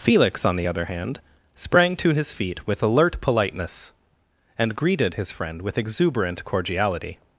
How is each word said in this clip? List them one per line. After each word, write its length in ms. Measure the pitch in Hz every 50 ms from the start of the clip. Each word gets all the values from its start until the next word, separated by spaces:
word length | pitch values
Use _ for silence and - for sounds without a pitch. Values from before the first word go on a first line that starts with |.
Felix, 440 | - 233 240 196 127 95 - - -
on 100 | 98 90
the 120 | 90 87
other 200 | 87 87 87 85
hand, 340 | - 92 85 90 110 143 - _ _ _ _ _ _ _
sprang 380 | - - - - 180 175 180 180 -
to 160 | - 170 151
his 180 | 151 151 -
feet 340 | - - 101 90 87 - -
with 160 | - 101 -
alert 380 | - 107 113 139 165 175 - -
politeness 720 | - 135 120 113 101 95 - 92 87 - - - - - _ _ _ _ _ _ _ _ _ _ _ _ _ -
and 160 | 113 113 107
greeted 420 | - 147 180 190 156 113 92 82
his 140 | - 98 -
friend 300 | - - 87 80 82 82
with 180 | 92 104 - 127
exuberant 640 | 110 110 110 - 175 170 127 117 95 87 90 - -
cordiality. 720 | - - 95 87 85 85 90 104 101 90 80 - 80 82 _ _ _ _